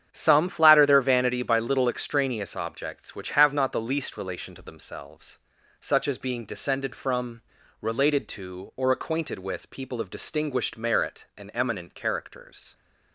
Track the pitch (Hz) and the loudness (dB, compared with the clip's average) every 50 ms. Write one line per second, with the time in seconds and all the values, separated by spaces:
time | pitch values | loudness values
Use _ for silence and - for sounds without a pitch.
0 | _ _ - - - 165 147 151 170 185 - - 160 156 156 151 147 139 143 139 | _ _ -12 0 4 6 6 6 4 2 0 6 8 8 10 10 8 8 6 6
1 | 123 135 127 127 127 123 123 123 120 101 113 113 117 117 135 135 127 123 113 - | 6 4 2 4 4 2 0 0 0 2 0 0 2 0 2 2 2 2 2 -2
2 | - - - 143 139 131 123 107 98 - - 95 85 82 - - - 80 80 _ | -6 -2 0 0 0 0 -2 -4 -4 -6 -6 -6 -6 -6 -6 -8 -8 -8 -8 _
3 | - - - 101 98 - - 143 151 147 135 147 135 127 - 117 113 117 139 143 | -18 -12 -12 -10 -10 -2 4 4 4 4 4 0 0 0 0 -2 -2 -2 -4 -4
4 | 127 - - 110 98 92 90 85 - - 87 - - 85 80 80 - - 87 76 | -4 -6 -8 -6 -4 -4 -4 -6 -8 -12 -12 -12 -14 -14 -14 -12 -12 -10 -10 -10
5 | 71 71 76 _ - - - _ _ _ _ _ _ _ _ _ - - 147 135 | -10 -12 -16 _ -18 -18 -18 _ _ _ _ _ _ _ _ _ -2 0 0 2
6 | - 147 131 - - 131 123 120 113 - 104 - - 143 135 139 135 127 - - | 2 0 -4 -2 -4 -4 -4 -4 -6 -8 -8 -4 -2 -2 -2 -2 -2 -6 -8 -4
7 | - 139 127 123 123 120 117 113 _ _ _ _ - _ _ _ - 110 113 120 | -2 0 0 0 -2 -4 -10 -14 _ _ _ _ -20 _ _ _ -4 -2 2 2
8 | 139 147 147 139 120 - - - 95 92 92 90 95 110 _ - 131 131 131 - | 2 4 4 2 -2 -2 -10 -10 -8 -8 -8 -10 -10 -12 _ -2 2 2 2 0
9 | - - 160 165 151 - 113 92 90 95 90 85 - _ - - 135 127 131 117 | 0 -2 -2 -2 -2 -4 -8 -6 -4 -6 -6 -6 -8 _ -10 -10 -8 -6 -4 -4
10 | 107 95 - 101 - - - 151 156 151 123 127 110 - - 117 113 117 113 98 | -4 -4 -6 -8 -8 -4 -2 -2 -2 0 0 -2 -2 -2 -6 -4 -2 0 2 2
11 | 80 76 _ - - _ _ - 101 101 - 117 127 127 110 92 87 85 _ - | 0 0 _ -14 -20 _ _ -16 -16 -8 -4 -2 -2 -2 -2 -4 -6 -10 _ -6
12 | - 113 101 82 - - - 62 53 - - - - - - _ _ _ _ _ | -4 -4 -4 -4 -6 -8 -18 -18 -18 -18 -18 -18 -18 -18 -20 _ _ _ _ _
13 | _ _ | _ _